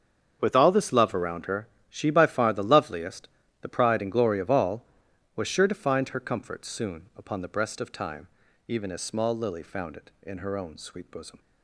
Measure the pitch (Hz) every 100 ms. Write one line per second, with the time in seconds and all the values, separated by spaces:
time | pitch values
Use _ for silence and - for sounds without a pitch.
0 | _ _ _ _ 110 131 160 196 - 127
1 | 110 92 87 85 87 98 113 _ _ -
2 | 151 156 156 - 113 101 101 147 - 87
3 | 85 - - _ _ _ - - 120 110
4 | 98 117 117 101 92 135 90 110 _ _
5 | _ _ _ - 107 - 196 214 135 135
6 | 131 127 - 117 - - - - 107 82
7 | 85 - - 101 87 101 107 - 113 -
8 | 87 76 - _ _ _ - 117 98 87
9 | - 110 113 113 113 82 80 98 85 80
10 | - _ - 95 98 98 87 76 - 90
11 | 87 85 78 - _ _